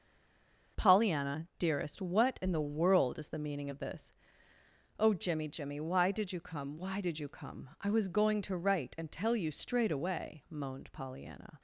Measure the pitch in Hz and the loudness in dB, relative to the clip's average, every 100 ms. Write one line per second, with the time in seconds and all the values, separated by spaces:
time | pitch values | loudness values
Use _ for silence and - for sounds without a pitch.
0 | _ _ _ _ _ _ _ - 208 190 | _ _ _ _ _ _ _ 2 8 8
1 | 226 151 139 147 165 _ 170 143 147 - | 6 2 0 -4 -6 _ 0 0 -2 -6
2 | 180 185 254 - 185 165 147 147 175 190 | 0 2 2 2 0 0 0 2 4 6
3 | 131 - 151 156 147 143 143 139 127 82 | 4 -2 -6 -4 -4 -4 -6 -6 -6 -8
4 | - _ _ _ - - _ _ _ - | -14 _ _ _ -20 -20 _ _ _ 2
5 | 220 196 180 160 151 - 143 143 160 185 | 2 2 0 0 -2 -4 -6 -4 0 2
6 | 185 208 202 180 - 156 139 156 185 196 | 2 2 -2 -4 -6 -6 -6 -6 -4 -2
7 | 185 156 147 - 143 92 131 - 202 220 | -2 -2 -6 -8 -10 -10 -12 -4 2 2
8 | 196 202 214 214 196 180 185 190 123 - | 2 2 2 2 -2 -2 2 0 -2 -6
9 | 165 - 214 233 160 - - 240 220 143 | -8 -2 0 2 0 -4 -2 0 2 0
10 | 170 170 - 151 _ 151 139 131 - - | 0 -2 -6 -10 _ -6 -4 -6 -10 -8
11 | 131 135 143 - - 139 | -8 -8 -10 -12 -14 -16